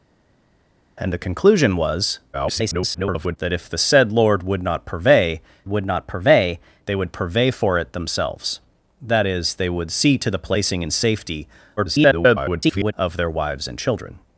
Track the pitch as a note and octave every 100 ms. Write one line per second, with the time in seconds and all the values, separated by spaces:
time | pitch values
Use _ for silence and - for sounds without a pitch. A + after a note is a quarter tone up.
0 | _ _ _ _ _ _ _ _ _ -
1 | F#2 F2 G2 F2+ G3 G#3+ B2+ F2+ D#2 D#2+
2 | G2+ - _ - D2+ - A2 F2+ F2+ -
3 | F#2+ E2 F2+ E2+ F2+ F2 - E2 - C#3+
4 | A#2 A2 A2 G2+ F2+ F#2+ F2+ E2 - E2+
5 | G#2 C#3 F2 D#2 _ _ G2 G#2 G2 F2+
6 | - F#2 G#2 C#3+ F2+ E2+ _ _ - G2
7 | F#2 - F#2 G2 B2+ - G#2 F2+ D#2 F2+
8 | E2 - D#2 - - - _ _ _ _
9 | A2+ A2 G2 F2+ E2 - F2+ F2 E2+ -
10 | D3+ C3+ - F#2+ - F#2+ G2 F#2 D#2+ -
11 | A#2 A2 - D#2 D2+ - - - F2 C#3+
12 | D3 E2+ B2 G#2 C#2 E2+ D#3+ G2+ G#2 -
13 | F2+ - E2+ D#2+ D2+ C#2 C2+ A#1+ - G#2+
14 | G1+ G1+ _